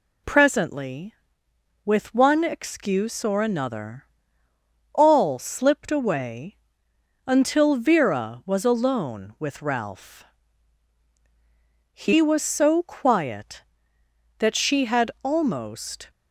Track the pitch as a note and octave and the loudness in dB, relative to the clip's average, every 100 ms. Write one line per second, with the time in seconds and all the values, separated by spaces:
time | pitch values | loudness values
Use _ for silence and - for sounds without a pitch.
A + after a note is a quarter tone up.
0 | _ _ - C#4+ C#4+ - F3 C#3 C3+ C3 | _ _ 0 4 4 2 -4 -6 -10 -12
1 | G3 _ _ _ _ _ _ _ - G#3 | -14 _ _ _ _ _ _ _ -2 -2
2 | - A3+ C4 D4+ E4 - - - G#3 F#3+ | 0 2 4 4 0 -6 -12 -8 -2 -2
3 | A3 - A3 G3+ A3 F3 C3 A2 G#2+ B2 | -2 -4 -4 -2 -2 -2 -4 -6 -10 -14
4 | _ _ _ _ _ _ _ _ _ - | _ _ _ _ _ _ _ _ _ 4
5 | D#4 D4 F3 B2+ - - C4 D4 - D4+ | 6 6 2 -2 -8 0 0 0 -2 -2
6 | A#3 C#3+ B2 A#2 E3 _ _ _ _ _ | 0 -2 -4 -10 -16 _ _ _ _ _
7 | _ _ - C4 B3+ D4+ D4+ C4+ A#3 E4 | _ _ 0 2 2 2 2 2 2 4
8 | A#3+ C3+ A2 A#2+ F#3+ F#3+ A#3+ A#3+ B3+ B3+ | 4 0 -4 -10 -4 0 0 0 0 -2
9 | C#3+ G#2+ F#2+ A2 D3+ - D3 C3 G#2 F#2+ | -4 -8 -14 -10 -10 -6 -4 -4 -6 -12
10 | - - - _ _ _ _ _ _ _ | -20 -20 -20 _ _ _ _ _ _ _
11 | _ _ _ _ _ _ _ _ _ _ | _ _ _ _ _ _ _ _ _ _
12 | - D#4 D4+ D4+ - - D4+ E4 - - | 2 2 4 0 -2 0 2 2 -2 -2
13 | C4+ G#3+ C#3 G#2 - - _ _ _ _ | 2 2 0 -10 -14 -20 _ _ _ _
14 | _ _ _ _ A3 - - C#4 B3 A#3+ | _ _ _ _ -2 0 -2 -2 0 0
15 | A#3 - C4+ D#4+ C#4+ C#3 A2 A2 - - | 0 -4 -2 0 0 -2 -8 -12 -14 -14
16 | - _ _ | -18 _ _